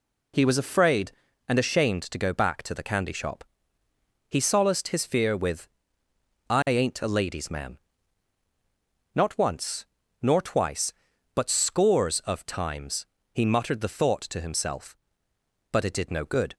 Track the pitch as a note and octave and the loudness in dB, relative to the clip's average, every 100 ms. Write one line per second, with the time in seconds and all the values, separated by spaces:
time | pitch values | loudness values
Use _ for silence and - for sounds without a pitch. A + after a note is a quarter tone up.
0 | _ _ _ - C3 C3 - - F3 A#2+ | _ _ _ 2 4 2 0 4 4 4
1 | F#2+ _ _ _ - B2+ B2 F3+ C#3 F2+ | -2 _ _ _ 0 0 2 2 2 0
2 | - F2+ F#2+ F2+ G2 - - - - G2+ | -4 -4 -2 2 0 -2 -10 -10 -4 -2
3 | F2 - D2+ - - _ _ _ _ _ | -2 -6 -8 -8 -18 _ _ _ _ _
4 | _ _ _ C#3+ - G#3 G3 F3+ - E3+ | _ _ _ -2 2 4 4 2 -2 -4
5 | - B2 A2 G#2 F2+ D#2+ - _ _ _ | 0 2 2 2 0 -2 -10 _ _ _
6 | _ _ _ _ _ B2 C#3+ B2 B2+ - | _ _ _ _ _ 0 2 2 2 -2
7 | A2 G#2+ F#2+ D#2 - D#2 C2 - _ _ | -2 0 0 -4 -6 -8 -8 -14 _ _
8 | _ _ _ _ _ _ _ _ _ _ | _ _ _ _ _ _ _ _ _ _
9 | _ D3+ G#3 - D#3+ D#2+ - - - _ | _ 0 0 2 0 0 -8 -10 -14 _
10 | _ _ A#2 E3 - - E2 - - _ | _ _ 2 2 2 0 0 -2 -6 _
11 | _ _ _ - - - - - G#3 E3+ | _ _ _ -4 -2 0 0 2 4 4
12 | F2 - - F2 - - E2+ D2 C#2 - | 2 -2 -4 -6 -6 -6 -4 -6 -8 -10
13 | - _ _ - A2 A#2 - B2 - - | -10 _ _ 0 2 2 0 -4 -4 0
14 | D3 G#2 - F#2 E2 D2+ E2+ C2+ - - | 0 0 -4 -8 -6 -4 -4 -6 -12 -20
15 | _ _ _ _ _ _ _ A2 F#2+ F#2 | _ _ _ _ _ _ _ 0 0 -2
16 | F2 E2 D2+ C3+ E2+ | -4 -4 -2 -2 0